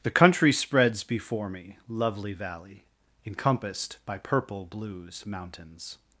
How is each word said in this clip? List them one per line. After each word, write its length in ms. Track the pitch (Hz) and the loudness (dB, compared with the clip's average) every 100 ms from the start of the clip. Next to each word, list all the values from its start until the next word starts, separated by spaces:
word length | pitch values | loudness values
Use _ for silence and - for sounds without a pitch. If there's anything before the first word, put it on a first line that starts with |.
The 60 | - | 2
country 420 | - 180 180 151 | 4 4 6 6
spreads 520 | - - 135 123 104 | 4 4 6 6 4
before 440 | - 117 - 110 101 | -4 -4 -2 -4 -4
me 300 | 92 87 98 - | -8 -12 -18 -8
lovely 460 | 113 113 101 104 | 0 0 0 -6
valley 520 | 92 95 85 95 98 _ _ _ _ | -6 -6 -8 -12 -20 _ _ _ _
encompassed 760 | - 95 139 127 104 92 - - | -10 2 4 4 0 -6 -8 -8
by 140 | - 98 | -8 -8
purple 480 | - 139 - 98 | 2 2 2 -10
blues 580 | 90 107 107 92 85 - 104 | -8 -8 -8 -8 -10 -12 -8
mountains. 720 | 98 87 82 82 82 - - _ _ | -8 -8 -12 -16 -14 -14 -14 _ _